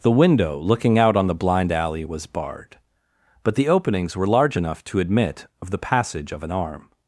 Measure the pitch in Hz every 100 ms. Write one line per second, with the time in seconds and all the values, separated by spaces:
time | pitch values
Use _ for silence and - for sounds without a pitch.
0 | 117 120 175 139 82 71 85 117 123 113
1 | 113 104 95 82 92 92 90 80 82 80
2 | 80 78 - 85 69 - - - _ _
3 | _ _ _ _ - 107 143 185 165 98
4 | 87 95 98 117 147 98 82 78 - 98
5 | 90 107 95 - - _ 90 98 - 127
6 | 120 80 73 73 80 92 80 76 _ _